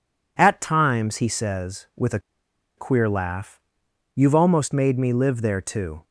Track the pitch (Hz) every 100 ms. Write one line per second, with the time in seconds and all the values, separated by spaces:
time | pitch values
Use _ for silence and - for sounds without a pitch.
0 | _ _ _ - 190 - - 160 151 120
1 | 110 - 117 - 107 95 90 95 - -
2 | 123 107 _ _ _ _ _ _ - 127
3 | 110 101 90 90 - _ _ _ _ _
4 | _ - 139 156 175 165 135 143 135 127
5 | 127 120 139 120 113 98 - 110 87 76
6 | _